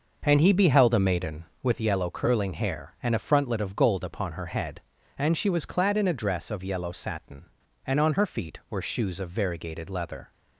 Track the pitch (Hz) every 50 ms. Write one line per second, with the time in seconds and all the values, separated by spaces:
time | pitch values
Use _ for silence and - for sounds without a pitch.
0 | _ _ _ _ - 147 143 143 156 196 196 180 202 156 123 143 127 117 117 101
1 | 98 95 90 85 87 80 78 80 82 _ _ _ - 127 117 - 110 107 101 95
2 | 90 90 - - - 123 123 110 101 95 82 85 107 98 80 76 71 - _ _
3 | - 120 117 113 - - 151 143 143 120 120 101 107 95 98 - 143 120 98 90
4 | - 87 - - 101 87 78 95 90 90 - 120 87 76 73 - _ _ _ _
5 | _ _ _ - 139 156 170 - - 202 175 170 - - - - 185 202 202 214
6 | 202 185 156 113 107 101 90 85 - - 113 92 92 95 92 90 87 87 87 -
7 | - 104 85 78 _ _ 71 69 - - _ _ _ _ _ _ _ - 135 143
8 | 151 156 147 196 208 - - - 87 80 - - _ _ 110 98 - - - -
9 | 110 95 87 90 95 87 87 113 101 92 85 80 - 82 80 82 80 87 95 90
10 | 85 - 69 67 - - _ _ _ _ _